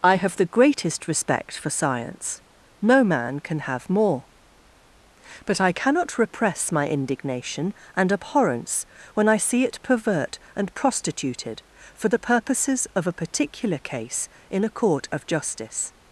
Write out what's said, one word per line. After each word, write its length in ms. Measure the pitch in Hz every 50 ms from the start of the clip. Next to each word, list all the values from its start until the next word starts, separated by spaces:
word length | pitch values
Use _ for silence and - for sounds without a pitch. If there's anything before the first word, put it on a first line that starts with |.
| -
I 120 | 180 190
have 240 | 180 190 190 - -
the 80 | 185
greatest 640 | 170 - 226 254 294 277 - - 170 - - - -
respect 500 | 156 - - - 135 - - - - -
for 100 | - 143
science. 720 | - - 160 143 127 120 120 120 - - - - - - _ _ _ _ _ _ _ _
No 240 | 202 220 254 269 247
man 360 | 196 160 127 117 123 135 143
can 200 | - - 165 151
have 300 | - - 131 123 - -
more. 380 | 185 208 220 202 156 127 - - _ - - - - - _ - _ _ _ _ - _ _ _ _ _ - - - - -
But 160 | - 202 -
I 140 | 190 185
cannot 460 | 175 - - 262 285 349 349 - - -
repress 520 | 226 - - - 240 202 156 - - -
my 180 | 170 151 143 -
indignation 880 | 151 139 135 127 139 - - 139 127 123 - - - - 151 190 - - - - -
and 160 | 175 190 185
abhorrence 760 | 202 196 - - - 294 247 165 123 117 - - - - - - - - - - -
when 140 | 214 208 214
I 100 | 220 214
see 260 | - - - 240 262
it 160 | - - -
pervert 560 | - - 262 226 - 226 196 156 127 - - - - - -
and 180 | - 202 185
prostituted 880 | _ - - 269 - - - 170 - - - 135 120 - - 117 110 - _ _ _ - - - -
for 140 | - - 214
the 120 | 247 226
purposes 680 | - - 240 233 - - 262 - - - 269 254 - - -
of 140 | 190 156 180
a 40 |
particular 680 | 170 - 165 - - - 196 - - - - 208 170 143
case 500 | _ - - 123 110 120 - - - - - - - -
in 120 | 190 190
a 80 | 208 220
court 380 | _ - - 202 156 139 - -
of 160 | - 147 -
justice. 680 | - 170 151 - - - - 113 110 - - - - - - _ _